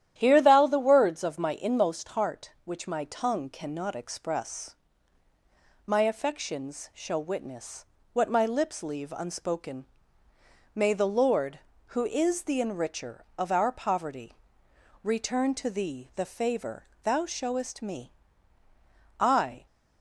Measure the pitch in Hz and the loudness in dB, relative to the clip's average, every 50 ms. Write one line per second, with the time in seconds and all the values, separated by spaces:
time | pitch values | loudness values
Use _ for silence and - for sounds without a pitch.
0 | _ _ _ - 220 247 277 302 269 285 269 277 294 285 285 285 247 262 277 277 | _ _ _ 2 6 8 8 8 10 10 8 8 8 6 2 0 4 6 6 8
1 | 226 180 160 - - 165 151 - 170 156 147 - - 220 247 240 202 170 160 - | 6 4 2 -2 -6 -4 -2 -2 -2 -2 -2 -2 -2 -2 2 4 2 2 2 -4
2 | - - - 226 208 175 - - - - _ _ _ 175 175 170 - 185 170 156 | -12 -6 -2 -2 -2 -2 -2 -8 -18 -20 _ _ _ -10 -10 -8 -6 -6 -6 -6
3 | 147 147 - - - 247 233 175 135 135 - - 151 147 151 165 180 202 - 123 | -6 -8 -8 -4 -2 -2 -2 -2 -6 -8 -12 -12 -10 -8 -6 -6 -6 -6 -6 -8
4 | 123 - - - - 165 160 135 113 - - - - - - _ _ _ _ _ | -10 -12 -14 -10 -4 -2 -2 -2 -2 -6 -12 -12 -14 -14 -18 _ _ _ _ _
5 | _ _ _ _ _ _ _ _ _ _ _ _ _ _ _ _ _ - 208 208 | _ _ _ _ _ _ _ _ _ _ _ _ _ _ _ _ _ 0 2 4
6 | 214 220 214 - - 285 294 - - - 165 139 135 139 143 - - - _ - | 4 2 2 0 -4 -4 -4 -4 -8 -6 -6 -6 -8 -10 -12 -14 -16 -18 _ -16
7 | - - 180 156 156 165 196 185 143 135 131 117 - - - - - _ _ _ | -8 -4 -4 -4 -2 -4 -6 -6 -6 -10 -14 -14 -16 -16 -18 -18 -20 _ _ _
8 | _ _ _ 240 233 - 226 233 220 226 233 269 311 311 - - - 151 147 143 | _ _ _ 0 0 2 2 2 2 2 2 0 -2 -2 -4 -10 -8 -6 -6 -6
9 | 143 147 - - 175 175 - - _ 180 170 170 - 156 135 131 135 _ _ _ | -8 -8 -8 -8 -8 -8 -8 -6 _ -4 -4 -4 -4 -10 -10 -10 -12 _ _ _
10 | _ _ _ _ _ - _ _ _ - - _ _ _ _ 208 208 208 208 190 | _ _ _ _ _ -20 _ _ _ -20 -20 _ _ _ _ 0 0 0 2 2
11 | 202 196 202 233 262 269 226 156 135 139 143 - - _ _ - _ - - 240 | 0 0 4 4 4 4 4 2 0 -2 -8 -14 -20 _ _ -20 _ -6 -4 -2
12 | 240 - - 285 320 349 349 349 - - 285 254 240 226 202 170 165 156 - - | -2 0 0 2 2 2 0 -2 -4 -2 -2 0 0 -2 -2 -2 -4 -4 -4 -8
13 | - 120 113 - - _ - - 185 175 190 175 202 247 247 - - 220 185 180 | -12 -12 -14 -14 -20 _ -6 -6 -2 0 2 2 2 2 0 -2 0 0 0 0
14 | 165 151 135 131 117 - - _ - _ _ _ _ _ _ _ _ _ - - | -2 -8 -10 -12 -16 -16 -20 _ -20 _ _ _ _ _ _ _ _ _ -20 -8
15 | - 202 226 220 - - 240 254 262 269 262 - - 247 190 202 196 165 135 127 | -2 -2 -2 -2 -2 -2 0 0 2 0 0 -2 -4 -4 -2 -2 -4 -4 -6 -8
16 | 127 - _ - 185 - - - 233 240 240 220 - 117 113 - - _ - _ | -14 -10 _ -6 -6 -6 -4 -2 0 0 0 -2 -4 -6 -8 -10 -16 _ -20 _
17 | _ 214 247 302 349 - - - 262 247 247 254 254 - - - 226 202 180 131 | _ 0 0 0 0 -4 -6 -6 -4 -4 -4 -4 -6 -6 -10 -10 -8 -8 -8 -8
18 | 123 - _ _ _ _ _ _ _ _ _ _ _ _ - _ _ _ _ - | -10 -14 _ _ _ _ _ _ _ _ _ _ _ _ -20 _ _ _ _ -20
19 | - - _ - 196 240 269 226 156 127 - - - _ _ _ _ _ _ _ | -20 -20 _ 0 2 4 4 4 2 0 -6 -14 -20 _ _ _ _ _ _ _